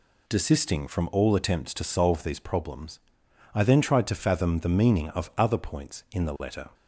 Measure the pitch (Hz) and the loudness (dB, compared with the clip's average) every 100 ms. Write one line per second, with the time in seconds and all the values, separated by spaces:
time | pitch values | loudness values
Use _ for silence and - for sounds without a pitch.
0 | _ _ _ 104 - 156 - 78 73 - | _ _ _ -2 2 2 2 -4 -2 -4
1 | 85 98 107 101 - 85 - - 78 - | -2 2 4 2 0 -2 -4 -10 -4 2
2 | 87 82 80 71 - 90 78 67 78 - | 2 2 -4 -8 -4 -6 -6 -12 -14 -16
3 | _ _ _ _ - 107 104 135 139 135 | _ _ _ _ -8 0 4 4 4 2
4 | 107 - - 90 87 85 87 90 120 95 | 2 -2 0 0 2 0 0 4 4 2
5 | 78 90 87 - 113 110 - 73 69 - | 0 -6 -6 -2 0 0 -4 -10 -12 -16
6 | _ 92 82 71 67 69 - _ | _ -4 -4 -4 -10 -10 -14 _